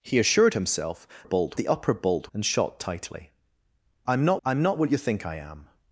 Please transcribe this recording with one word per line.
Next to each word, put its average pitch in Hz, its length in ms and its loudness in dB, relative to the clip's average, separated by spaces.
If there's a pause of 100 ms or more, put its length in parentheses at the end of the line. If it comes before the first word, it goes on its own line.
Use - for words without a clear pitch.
He - 180 2
assured 214 360 4
himself 85 520 -4 (160)
bolt 90 360 0
the - 120 -2
upper - 260 0
bolt 92 400 -2
and 104 120 -4
shot - 340 -2
tightly. 82 520 -10 (760)
"I'm 127 160 2
not 185 220 2
I'm 135 160 0
not 175 180 2
what 156 140 2
you 143 60 2
think 107 280 -2
I 82 100 -6
am.... 73 320 -14 (240)